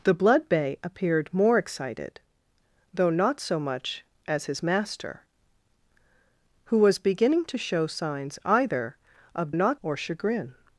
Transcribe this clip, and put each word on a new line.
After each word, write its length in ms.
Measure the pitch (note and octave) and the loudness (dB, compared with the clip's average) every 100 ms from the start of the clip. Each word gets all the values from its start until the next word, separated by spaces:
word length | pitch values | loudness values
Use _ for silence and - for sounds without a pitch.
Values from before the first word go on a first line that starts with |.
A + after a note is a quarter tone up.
The 100 | - | 2
blood 360 | F3+ G3 C#4+ - | 4 4 4 2
bay 280 | E3 C#3 C#3+ | 0 0 -6
appeared 460 | F3 - F3+ D#3+ D3 | -12 -4 0 0 0
more 260 | F#3 G#3+ A#3 | 2 4 2
excited, 600 | - - C3 A2 D2 - _ _ _ _ _ _ _ | 0 -10 -8 -8 -12 -14 _ _ _ _ _ _ _
though 160 | F3+ F3+ | 0 2
not 300 | E3 G#3 C#4+ | 4 2 0
so 200 | - E3 | -4 -4
much 440 | C#3+ C3 - - _ _ - | -2 -6 -8 -12 _ _ -4
as 180 | D3+ | -4
his 180 | - C#3+ | -4 -4
master; 600 | E3 F#3+ G#3 - E2 - _ _ _ _ _ _ _ _ _ _ _ _ _ _ | 0 -2 -2 -10 -12 -14 _ _ _ _ _ _ _ _ _ _ _ _ _ _
who 120 | - A3 | 0 4
was 220 | G#3 F#3+ | 6 4
beginning 460 | G3 F#3 A#3 D#4+ | 0 2 4 4
to 120 | E4 A#3 | 0 -6
show 300 | - E3+ D#3+ | -2 -2 -2
signs 520 | - D#3+ C#3 C#3 - | -4 -6 -6 -8 -8
either 520 | - A3 C4 C3 A#2 - _ _ _ | 0 2 2 -2 -4 -10 _ _ _
of 160 | - D#3+ | -8 -4
not 300 | D#3+ G3+ C#4+ | 0 0 0
or 140 | D#3+ C#3 | -6 -6
chagrin. 580 | - D#3+ G#3 A#3 C3 - _ | -6 -4 -2 -4 -6 -14 _